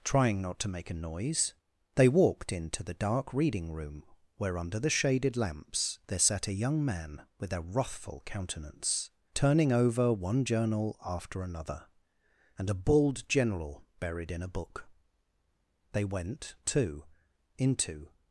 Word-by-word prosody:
Trying 120 -8 +4
not 90 -1 -6
to 110 - -1
make 90 -2 -8
a 85 -4 -7
noise, 100 - 0 0.4
they 130 -2 +9
walked 185 +8 +4
into 80 -3 -5
the 90 - -8
dark 110 +9 -1
reading 125 - 0
room, 75 -2 -10 0.3
where 95 -3 -2
under 85 +5 -5
the 155 - +1
shaded 135 -3 +3
lamps 85 -11 -1
there - - -4
sat 100 +4 +6
a 100 - -3
young 130 +10 0
man 80 - -5
with - - -6
a 90 - -3
wrathful 85 +3 -5
countenance, 85 -7 -3 0.2
turning 145 0 +5
over 120 0 +4
one 115 +5 0
journal 110 -2 0
after 90 +1 -6
another, 85 -4 -9 0.7
and 95 +1 -3
a - - +1
bald 135 +4 +3
general 90 - 0 0.2
buried 85 -1 -6
in 85 0 -6
a - - -6
book. 90 -2 -10 1.1
They 105 -1 0
went, 95 -3 -7
too, 75 0 0 0.5
into 105 - 0
100 Hz, 145 wpm, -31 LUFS, 85-125 Hz, 1.1 s, they